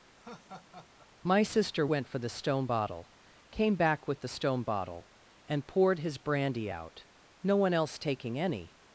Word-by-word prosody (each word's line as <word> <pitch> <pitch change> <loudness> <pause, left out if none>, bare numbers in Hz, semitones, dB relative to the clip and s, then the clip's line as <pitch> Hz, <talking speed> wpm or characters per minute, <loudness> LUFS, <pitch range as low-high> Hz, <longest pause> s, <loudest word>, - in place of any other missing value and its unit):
My 190 +4 +6
sister 200 -8 +2
went 145 -4 0
for 135 - -5
the 120 -2 -5
stone 135 +6 -1
bottle, 105 -9 -2 0.4
came 215 -2 +2
back 155 -4 +2
with 145 0 -2
the 125 - -7
stone 130 -1 -1
bottle, 95 -6 -4 0.4
and 145 -2 -2
poured 190 -1 +4
his 150 -3 -5
brandy 140 -7 -1
out: 80 -3 -10 0.4
no 200 +1 +4
one 195 -2 +4
else 160 -5 +1
taking 130 -4 -3
any. 155 - -3
140 Hz, 155 wpm, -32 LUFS, 115-170 Hz, 0.4 s, My